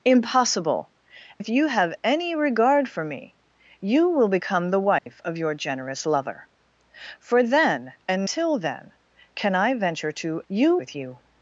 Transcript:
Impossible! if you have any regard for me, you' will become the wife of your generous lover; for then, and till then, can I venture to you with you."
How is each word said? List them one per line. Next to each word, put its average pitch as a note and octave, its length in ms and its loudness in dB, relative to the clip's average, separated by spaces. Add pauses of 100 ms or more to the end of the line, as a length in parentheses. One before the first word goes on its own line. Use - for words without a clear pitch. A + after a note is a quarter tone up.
Impossible! A3+ 840 2 (480)
if G#3 120 -12
you C4+ 200 2
have F#3+ 340 0
any E4 320 0
regard C#4 540 2
for D#3+ 160 -8
me, - 300 -12 (440)
you' C#4+ 300 2
will C#4+ 180 4
become F3+ 440 0
the G3 100 2
wife G3 420 -2
of E3 140 -6
your D#3 180 -4
generous C3+ 500 -8
lover; C3+ 440 -2 (720)
for B3 240 2
then, A3+ 480 0 (160)
and F#3+ 180 0
till D#4+ 320 0
then, C#3+ 320 -8 (420)
can G3 220 0
I G#3+ 180 2
venture E3+ 380 -2
to D#3+ 340 -6
you C#4 320 2
with C3 160 -8
you." C3 240 -10 (240)